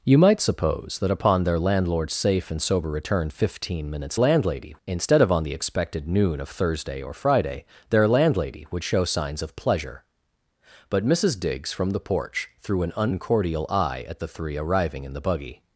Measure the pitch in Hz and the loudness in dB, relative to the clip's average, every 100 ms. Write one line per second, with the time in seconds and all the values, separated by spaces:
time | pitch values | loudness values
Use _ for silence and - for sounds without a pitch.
0 | - 139 185 214 - 92 80 - - - | 6 8 8 6 0 0 0 0 -6 -4
1 | 95 95 107 92 87 85 90 98 87 82 | -2 2 4 4 2 0 2 0 0 -2
2 | 80 - 104 95 - 80 - 92 78 76 | -2 -2 0 0 -2 -6 -2 -2 -2 -6
3 | - 98 78 - 104 - - 85 76 76 | -2 -2 -2 -2 -4 -2 -6 -6 -6 -6
4 | 71 - 127 160 98 69 - 73 - 87 | -6 0 4 4 2 -4 -10 -14 -6 -6
5 | - 151 107 87 78 65 - 92 82 82 | 2 4 6 4 0 -6 -4 -4 -4 -6
6 | 73 95 98 71 69 - 90 78 - 69 | 0 2 2 0 -8 -2 -2 -2 -6 -8
7 | 67 69 139 135 73 64 - - _ 110 | -10 -4 2 2 0 -6 -12 -20 _ 4
8 | 107 123 160 98 73 73 76 90 - 101 | 6 6 4 2 -2 -8 -8 -6 0 0
9 | 87 - 73 76 80 - 131 90 67 62 | 0 -2 -4 -6 -8 -4 0 0 -2 -14
10 | _ _ _ _ _ _ _ - _ 98 | _ _ _ _ _ _ _ -20 _ 0
11 | 110 170 196 104 82 67 73 - 95 95 | 2 2 2 0 -4 -4 -8 -4 -2 -2
12 | - 90 - - - _ - 95 85 107 | -2 -4 -2 -8 -10 _ -4 -2 0 -2
13 | 107 95 - 117 90 78 78 98 78 65 | -2 -2 0 0 2 -2 -2 0 0 -4
14 | - 80 80 - 78 73 78 95 82 67 | -10 -8 -10 -6 -6 -4 0 0 0 -4
15 | 67 69 95 82 67 - _ | -8 -4 -2 -2 -6 -16 _